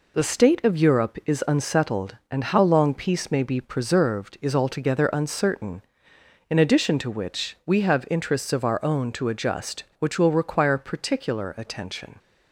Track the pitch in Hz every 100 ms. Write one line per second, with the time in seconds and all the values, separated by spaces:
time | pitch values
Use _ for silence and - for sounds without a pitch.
0 | _ 147 156 - 247 339 233 160 160 127
1 | 113 - - 147 - 147 - 160 151 107
2 | 95 - _ 135 127 196 190 160 147 135
3 | - 175 - 143 123 127 - 135 117 180
4 | 139 104 98 - 143 135 131 - 135 135
5 | 151 147 147 - 196 - 104 90 _ _
6 | _ _ _ _ _ 160 156 294 - 147
7 | 123 107 92 - - - - 202 190 143
8 | - 170 - 139 - 139 120 113 151 147
9 | 123 - 120 110 123 - - - - _
10 | 156 - 170 156 160 - 147 135 - -
11 | - 269 - 110 95 95 113 - 92 -
12 | - - _ _ _